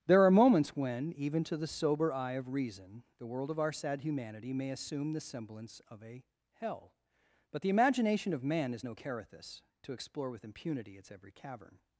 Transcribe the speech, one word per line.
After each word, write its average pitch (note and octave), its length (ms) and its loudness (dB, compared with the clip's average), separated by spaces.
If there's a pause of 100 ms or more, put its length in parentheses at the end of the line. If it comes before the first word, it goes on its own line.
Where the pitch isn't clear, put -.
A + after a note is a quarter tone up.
There F#3+ 160 10
are F#3+ 80 10
moments G3 440 8
when, C3+ 380 -2
even D3 320 -2
to D#3+ 140 -4
the D3+ 100 -4
sober D3+ 420 0
eye C3 220 -4
of C3 160 -6
Reason, A2+ 560 -6 (140)
the B2 80 -12
world B2+ 240 -6
of D#3 80 -4
our D#3 140 0
sad C#3+ 280 -4
Humanity B2 540 -6
may C3+ 160 -4
assume C#3+ 420 -6
the D#3 80 -4
semblance A2 680 -12
of G#2 140 -18
a A#2 220 -16 (300)
Hell, - 400 -10 (580)
but D3+ 80 -6
the F#3+ 80 -2
imagination G#3+ 640 4
of C3 100 -2
man C#3+ 300 0
is A#2 140 -8
no A#2 100 -8
Carathis, G#2+ 720 -12 (220)
to C3+ 100 -8
explore C3 360 -6
with A2+ 140 -12
impunity G#2+ 540 -8
its F#2+ 120 -20
every G2 220 -18
cavern. B2+ 460 -14 (220)